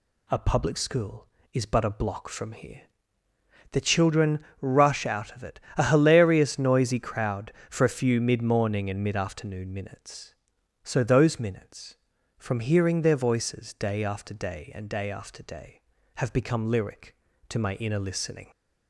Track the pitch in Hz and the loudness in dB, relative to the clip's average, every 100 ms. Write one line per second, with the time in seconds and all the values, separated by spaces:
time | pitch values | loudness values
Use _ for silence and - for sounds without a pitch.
0 | _ _ _ 131 - 123 160 - - 131 | _ _ _ -2 0 0 -2 -4 -4 -4
1 | 101 - _ _ _ 135 104 117 110 107 | -6 -10 _ _ _ -6 0 0 0 -2
2 | 104 - - - 110 110 - - _ _ | -6 -6 -12 -12 -12 -12 -18 -20 _ _
3 | _ _ _ _ _ _ - 139 - - | _ _ _ _ _ _ -6 -4 0 4
4 | 165 156 156 151 - _ 135 131 143 135 | 4 4 2 0 -6 _ 0 4 4 4
5 | 127 104 - 127 98 - - - 127 151 | -4 -6 -8 -14 -16 -16 -8 -2 4 6
6 | 151 165 170 160 139 - 131 131 123 123 | 8 8 8 4 2 0 2 4 2 -2
7 | - - 107 101 107 - - - 123 - | -4 -4 -4 -4 -10 -20 -16 2 2 2
8 | 131 120 120 120 117 117 110 104 98 95 | 0 2 2 2 2 2 2 0 -2 -2
9 | 104 101 95 - 104 95 92 95 95 - | -2 -2 -6 -8 -10 -8 -8 -10 -12 -16
10 | - - - _ _ _ _ _ - 139 | -20 -18 -20 _ _ _ _ _ -4 -2
11 | 120 131 160 - 110 92 - - - _ | 4 6 6 2 -8 -8 -18 -20 -20 _
12 | _ _ _ _ - 123 117 170 170 170 | _ _ _ _ -6 -4 2 2 4 2
13 | 160 143 123 117 - - 117 - 104 104 | 2 2 2 0 -4 -10 -18 -6 -4 -2
14 | 104 101 - 104 95 82 - - 107 110 | -4 -6 -12 -10 -8 -8 -14 -14 -8 -6
15 | 101 101 - - - 80 - _ _ _ | -6 -8 -14 -20 -16 -16 -16 _ _ _
16 | _ - 127 - - 120 110 117 101 - | _ -6 -2 -2 -2 -4 0 -2 -2 -10
17 | - _ _ _ _ 120 104 98 113 104 | -20 _ _ _ _ -4 -4 -4 -4 -2
18 | 95 - - 87 - _ _ _ | -4 -6 -10 -12 -20 _ _ _